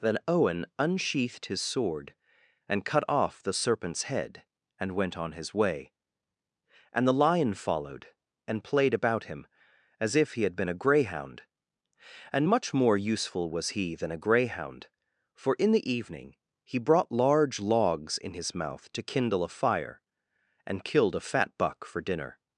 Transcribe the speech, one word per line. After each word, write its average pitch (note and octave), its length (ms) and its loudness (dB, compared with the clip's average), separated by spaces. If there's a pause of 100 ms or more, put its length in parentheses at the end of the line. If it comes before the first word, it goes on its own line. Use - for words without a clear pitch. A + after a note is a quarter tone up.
Then A2 160 2 (100)
Owen G#2 380 2 (140)
unsheathed D3+ 640 -2
his F#2 160 -6
sword, D#2+ 540 -4 (520)
and G2+ 180 0
cut - 220 2
off A2+ 340 0
the G2 120 -4
serpent's F#2 500 -2
head A2+ 400 -6 (360)
and F#2+ 160 -4
went F#2 200 0
on E2 180 -6
his D#2+ 200 -10
way, F2 380 0 (1000)
and B2+ 160 2
the B2+ 60 6
lion D3 400 4
followed D2 540 -4 (400)
and A2 160 -4
played C#3 320 2
about A2+ 300 0
him, D2 200 -12 (540)
as A2 160 -2
if D3+ 180 2
he A#2+ 80 -2
had F#2 140 2
been F2+ 140 -2
a F2 40 -2
greyhound. F2+ 680 0 (920)
And D3 160 4
much A3+ 240 2
more B2 240 6
useful G2 540 -2
was D#2+ 200 -4
he F2+ 240 -2
than D#2+ 160 -6
a E2 80 -6
greyhound, F#2 680 0 (460)
for - 260 -2
in G#3 120 4
the G3+ 200 2
evening D2 440 -8 (280)
he - 140 -6
brought D3+ 340 2
large C3+ 480 2
logs G2 560 2
in - 180 -8
his E2+ 200 -8
mouth D2+ 400 -6
to A#2 80 -6
kindle G#2+ 420 -2
a E2+ 60 -4
fire, E2+ 500 -2 (640)
and G2 200 -6
killed G#2 320 2
a E2+ 40 -2
fat - 380 -2
buck E2+ 260 -2
for - 160 -8
dinner. D#2 380 -6 (180)